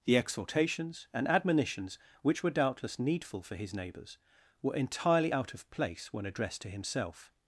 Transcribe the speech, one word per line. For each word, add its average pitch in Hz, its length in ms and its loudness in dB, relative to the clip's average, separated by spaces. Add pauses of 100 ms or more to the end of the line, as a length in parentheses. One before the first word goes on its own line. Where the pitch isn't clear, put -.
The 123 120 6
exhortations 160 960 -2
and 123 140 0
admonitions 160 720 2 (240)
which 156 200 2
were 175 60 2
doubtless 135 480 0
needful 123 460 0
for - 120 -8
his 92 180 -6
neighbours, - 440 -8 (460)
were 135 120 0
entirely 165 580 4
out 135 220 -2
of - 180 -16
place - 420 -4
when 104 120 -4
addressed 98 380 -4
to 101 60 -10
himself. 98 640 -6 (160)